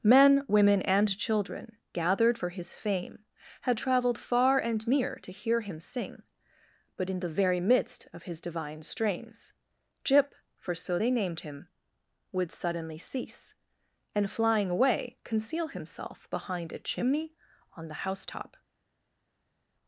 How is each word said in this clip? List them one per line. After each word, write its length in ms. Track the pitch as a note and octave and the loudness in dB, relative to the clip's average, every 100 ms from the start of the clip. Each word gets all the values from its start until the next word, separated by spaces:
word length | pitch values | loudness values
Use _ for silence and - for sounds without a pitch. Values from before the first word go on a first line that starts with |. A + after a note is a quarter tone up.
Men, 400 | G#3+ C4 C#4 C#4 C#4 | 8 8 8 6 4
women, 340 | G#3 G3+ G3 | 6 6 4
and 340 | - G3 G#3 | 2 2 2
children 600 | F#3+ - G#3+ F#3+ D#3+ - _ _ | -2 -2 0 -2 -6 -10 _ _
gathered 440 | - E3 F#3+ A3+ | -2 0 4 2
for 140 | A#3 F3+ | 2 -4
his 240 | F3+ F3+ | -4 -8
fame 460 | - G#3+ F#3+ - - _ _ - - | -4 -2 -2 -4 -14 _ _ -20 -6
had 140 | - A#3 | -2 0
traveled 400 | C4 B3+ B3 A#3 | 2 2 2 -2
far 400 | - B3 B3+ C4+ | 0 2 4 2
and 300 | A#3+ A3 A3 | 0 -2 2
near 300 | C#4 D#3 - | 2 0 -4
to 100 | - | -12
hear 280 | F3+ A3+ A#3 | -8 -2 -2
him 180 | G#3 D#3+ | -2 -8
sing, 440 | - B3+ F#3 - _ _ _ _ _ _ _ | -6 -6 -6 -10 _ _ _ _ _ _ _
but 140 | - F3+ | -6 -4
in 100 | F#3 | -2
the 100 | F3 | -2
very 300 | D#3+ F#3 F3+ | 2 2 2
midst 480 | F3+ B3 - - - | 4 4 4 -8 -10
of 100 | E3+ | -12
his 160 | - D#3+ | -8 -6
divine 440 | F3 D#3+ D3+ D#3 | -4 -6 -6 -8
strains, 720 | - - A3 F3 - - - _ _ _ _ _ | -8 -2 -2 -2 -8 -12 -12 _ _ _ _ _
Jip 300 | - C#4 - - _ | 4 4 4 -10 _
for 200 | _ - | _ -6
so 240 | E3+ - F3 | -6 -2 0
they 140 | A3+ | 2
named 300 | B3 F#3 E3 | 2 0 -4
him 280 | D#3+ C#3+ - _ _ _ _ _ _ | -8 -10 -14 _ _ _ _ _ _
would 180 | F#3 F3 | -2 -2
suddenly 480 | - F3 E3+ D#3+ D#3+ | -2 -2 -2 -4 -8
cease, 560 | - C4 - - - - _ _ _ _ _ | -4 -4 -4 -8 -10 -12 _ _ _ _ _
and 160 | G#3 G3+ | -2 -2
flying 380 | - A3+ A3 F#3+ | 0 2 2 0
away, 480 | F3+ C4 F3+ - _ | 2 2 2 -4 _
conceal 460 | - A3 A3 D#4+ D#4 | -2 -2 0 -4 -4
himself 600 | - D#3 - - - - | -6 -8 -8 -10 -12 -6
behind 420 | F#3 - F3+ E3+ | -6 -4 -6 -6
a 60 | - | -8
chimney 540 | - - B3 D4 D#4+ _ _ _ _ - | -6 -2 0 0 -4 _ _ _ _ -12
on 120 | D#3+ | -10
the 140 | D3+ | -6
housetop. 540 | F#3+ G3 - - - _ _ _ _ _ _ _ _ _ _ _ _ _ | -4 -4 -6 -8 -10 _ _ _ _ _ _ _ _ _ _ _ _ _